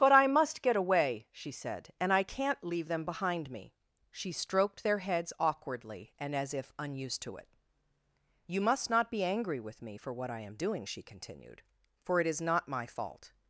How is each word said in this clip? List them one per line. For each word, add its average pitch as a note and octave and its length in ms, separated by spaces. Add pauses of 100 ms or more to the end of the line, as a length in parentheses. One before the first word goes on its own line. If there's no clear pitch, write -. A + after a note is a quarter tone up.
But C4+ 100
I C4+ 140
must D4 380
get B3 120
away," E3+ 560
she - 200
said," A2 480
and F3+ 120
I F#3+ 120
can't - 400
leave E3+ 260
them D#3+ 180
behind E3+ 460
me." G#2+ 240 (380)
She - 180
stroked - 540
their G#3 140
heads F3 420
awkwardly A#2+ 760
and C#3+ 200
as C#3 160
if C3+ 260
unused C3+ 440
to G#2 140
it." - 120 (960)
You F#3+ 160
must A#3+ 300
not A#3 180
be G#3 140
angry F#3 360
with G#2+ 220
me G#2+ 160
for B2+ 160
what B2 160
I A2+ 120
am G#2 120
doing," D3+ 320
she - 180
continued," C#2+ 600 (420)
for F3+ 160
it D#3+ 60
is D#3+ 160
not E3 260
my B2+ 180
fault." - 460 (180)